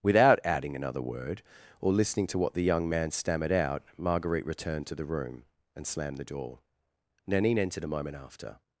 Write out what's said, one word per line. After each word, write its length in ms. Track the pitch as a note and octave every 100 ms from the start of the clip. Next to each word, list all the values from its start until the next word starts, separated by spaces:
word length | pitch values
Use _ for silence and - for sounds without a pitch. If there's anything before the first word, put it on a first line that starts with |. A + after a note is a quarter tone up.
Without 360 | G2+ G#2 C3+ G2+
adding 320 | E2+ D#2 C#2+
another 260 | C2+ C2+ C2
word, 420 | B1 A#1+ C2 G2 _ - - -
or 140 | F#2+
listening 340 | G2 G#2+ - F#2+
to 120 | F#2
what 140 | F2+
the 100 | F2
young 260 | F2+ E2+ E2+
man 220 | E2 D#2+
stammered 400 | - - E2 D#2+
out, 320 | F#2 D2 C#2+ - -
Marguerite 480 | F2 E2+ E2+ E2
returned 420 | - D#2+ E2+ D#2 D2
to 80 |
the 100 | D#2
room 380 | D2+ D#2+ B1+ B1 - _ _
and 100 | -
slammed 320 | D2 D#2+ D2 C#2
the 60 |
door. 360 | C#2 C#2+ B1+ B1 _ _ _ _ _ _ -
Nanine 320 | G2 A2 A#2
entered 240 | F#2+ -
a 40 | D#2+
moment 280 | D2+ D2
after. 420 | C#2+ C2+ - G#1+ G#1+ _ _